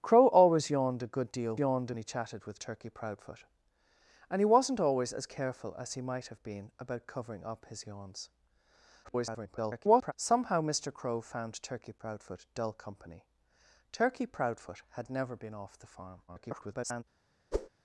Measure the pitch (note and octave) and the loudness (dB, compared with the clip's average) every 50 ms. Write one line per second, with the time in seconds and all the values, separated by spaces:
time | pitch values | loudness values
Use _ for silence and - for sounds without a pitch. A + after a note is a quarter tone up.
0 | - - A3+ A#3 C4+ B3+ - F3+ F#3 F3 E3 D#3+ C#3+ - D3 C#3 C3 C3 B2+ A#2+ | 4 8 10 10 10 10 10 10 10 10 8 4 2 2 2 2 2 0 0 -2
1 | B2 G#2+ - C3+ B2+ A2+ - B2+ A#2+ A2+ A2 B2+ C#3+ C3+ C3 B2+ B2 A#2+ B2 A#2 | -6 -4 -2 -4 -4 -2 -4 -4 -2 -2 0 0 2 2 2 0 -2 -4 -6 -8
2 | A2 - - B2+ A2+ - - G#2 - A2 G2+ - - - A2+ _ - A2+ _ - | -8 -6 -6 -6 -6 -6 -10 -12 -12 -12 -14 -12 -10 -10 -10 _ -12 -16 _ -10
3 | A#2 A2 G#2 - - - - - - _ _ _ _ _ _ _ _ _ _ _ | -8 -8 -8 -10 -12 -18 -18 -18 -20 _ _ _ _ _ _ _ _ _ _ _
4 | _ _ _ _ - _ F#3 F#3+ G3+ G#3+ A3+ B3+ C4 C4+ C4 A3 F3 C#3+ C3+ B2+ | _ _ _ _ -10 _ 0 2 6 8 8 6 6 4 0 2 2 4 4 2
5 | B2 A#2+ - - - - - - C3+ C3 B2 - - G#2+ E2 - B2 - - C3+ | 0 -2 -4 -8 -8 -8 -6 -4 -4 -4 -4 -6 -10 -10 -10 -10 -12 -10 -10 -8
6 | B2+ B2+ B2+ B2+ - - A#2 _ _ A2+ G#2 G2+ G2+ A#2 _ - C3 B2 B2 A#2 | -6 -6 -8 -8 -10 -12 -18 _ _ -12 -12 -12 -12 -14 _ -16 -10 -8 -8 -10
7 | _ - - C3+ A2+ A#2 A2 F#2 D#2+ A2 A2+ - - - A2+ - - A2 G2+ G2+ | _ -10 -10 -10 -8 -8 -12 -10 -8 -10 -10 -10 -12 -16 -16 -14 -14 -14 -14 -14
8 | G2+ F#2+ F#2 - - - _ _ _ _ _ _ _ _ _ _ _ - - - | -14 -14 -14 -16 -16 -16 _ _ _ _ _ _ _ _ _ _ _ -20 -20 -20
9 | _ - - B2 A#2+ A#2+ A2+ A#2+ G#2+ G2 - - A2+ G#2+ A2+ - - G3+ A3 B3+ | _ -4 -2 -2 -2 -2 -6 -8 -10 -10 -6 -4 -4 -4 -4 0 8 8 8 8
10 | - - - - - - A#3 B3 B3 - F#3+ E3 D#3+ D3+ D3+ - - D3 - - | 8 0 -8 -6 2 2 2 2 4 2 0 2 2 0 -2 -2 -4 -6 -10 -6
11 | - B2+ A#2 A#2 A2 - - B2 A2+ A2+ G#2 - - - B2+ A#2 - - G#2+ _ | -4 -4 -4 -4 -6 -6 -8 -8 -8 -8 -10 -12 -10 -10 -10 -10 -10 -14 -16 _
12 | - A2 G#2+ G#2 - - F#2 - - _ _ - A2+ A2 G#2+ - - G#2+ G2+ - | -10 -10 -10 -10 -10 -14 -14 -14 -14 _ _ -4 -4 -4 -4 -8 -14 -14 -14 -14
13 | - E2+ E2 - _ _ _ _ _ _ _ _ _ _ _ _ _ _ - - | -16 -18 -18 -18 _ _ _ _ _ _ _ _ _ _ _ _ _ _ -2 0
14 | A3+ B3+ C4 - B3+ A#3 - - C#3 A#2+ A2+ - - - F2 - - _ - - | 0 0 2 -4 -8 -8 -2 -2 -2 -2 -2 -6 -12 -16 -16 -16 -18 _ -12 -12
15 | A2+ - C3 C3 C3 B2 B2 G#2+ - G#2+ G#2+ G#2 G2+ G2 - _ - - - - | -10 -6 -4 -4 -4 -6 -8 -12 -12 -14 -12 -12 -14 -14 -16 _ -20 -20 -18 -16
16 | F#2 F#2 F#2 F2+ _ - F2 F2 - A2+ - - - G#2 G2+ C3 A#2+ - B2 A#2+ | -16 -16 -16 -20 _ -20 -20 -16 -12 -12 -14 -12 -12 -12 -10 -8 -8 -6 -8 -10
17 | A2+ _ _ _ _ _ _ _ _ _ - - - - _ _ | -10 _ _ _ _ _ _ _ _ _ -6 -6 -6 -8 _ _